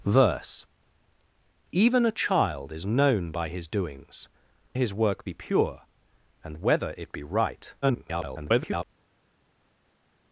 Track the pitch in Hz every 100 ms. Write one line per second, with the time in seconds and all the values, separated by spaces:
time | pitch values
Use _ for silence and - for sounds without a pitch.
0 | 101 123 110 67 - - - _ _ _
1 | _ _ _ _ _ _ _ 175 226 247
2 | 233 - - 185 98 71 71 80 95 120
3 | 143 110 85 82 82 90 85 104 85 69
4 | - - - _ _ _ _ 127 120 98
5 | 110 95 - 85 - 196 85 65 _ _
6 | _ _ _ _ 85 78 104 156 82 -
7 | 85 73 73 101 98 - - - 135 123
8 | - 85 76 67 76 123 - 90 - _
9 | _ _ _ _ _ _ _ _ _ _
10 | _ _ _